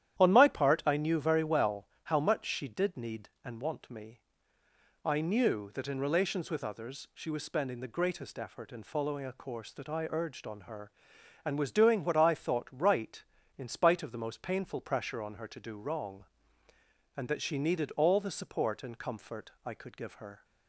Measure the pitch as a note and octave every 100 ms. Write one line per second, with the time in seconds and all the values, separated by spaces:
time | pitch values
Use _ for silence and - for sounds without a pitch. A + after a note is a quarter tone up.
0 | _ - F#3 G#3 C#4+ - C#3 D#3+ - D3
1 | D3+ E3 C#3+ D#3+ D#3 D#3 A2 G2+ - _
2 | - D3+ D#3 A3 - - C3+ G#2+ G3 D#3
3 | A#2 A2+ G2+ _ B2+ A#2 C#3+ C#3+ - A2+
4 | A2 B2 _ _ _ _ _ _ _ _
5 | D#3+ D3 E3 A3 A#3 A2 G2+ C3+ C3+ C3+
6 | C#3+ E3 F#3+ F#3 D3+ D#3 A2+ G#2 A#2 C#3+
7 | - - D#3+ D3+ - D#3 C3+ B2 B2 C3+
8 | F3+ F3+ B2 - G#2+ - A2 A#2 - D3+
9 | D3 C#3+ C3+ B2 - A#2 - - C#3+ D#3+
10 | D#3+ D#3 E3 - A#2+ G#2 F#2 G#2+ G#2 _
11 | _ - - - D3+ C#3+ C#3 G#3+ A3+ A3
12 | D#3 D#3 E3 D3+ - A#2+ - B2+ F3+ D#3
13 | A2+ - _ _ _ - B2 - E3+ F3
14 | C3+ A#2+ A2+ - - F#3+ F#3 C#3 - C3
15 | - A#2+ G#2 G#2 A2 A2+ G#2+ G#2 A2+ D#3+
16 | G#2 G2 G2 _ _ _ _ _ _ _
17 | _ - B2 D3 - C#3 D3+ F3 D3 -
18 | D#3+ G3 F#3+ - - - A#2+ G#2+ B2+ A#2
19 | - A2+ - A2 - _ B2 A2+ B2 -
20 | A2+ - G#2 G2+ _ _